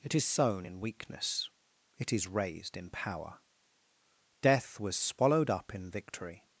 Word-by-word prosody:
It 145 +2 -2
is 155 - +5
sown 110 -11 +3
in 90 +1 -11
weakness. 110 +1 -2 0.5
It - - -3
is 95 - +2
raised 95 -5 -3
in 90 0 -10
power. - - -6 1.0
Death 135 -4 +5
was 100 -4 -3
swallowed 150 - +4
up 95 - -1
in 90 -2 -9
Victory. - - -10
105 Hz, 145 wpm, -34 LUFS, 90-135 Hz, 1.0 s, is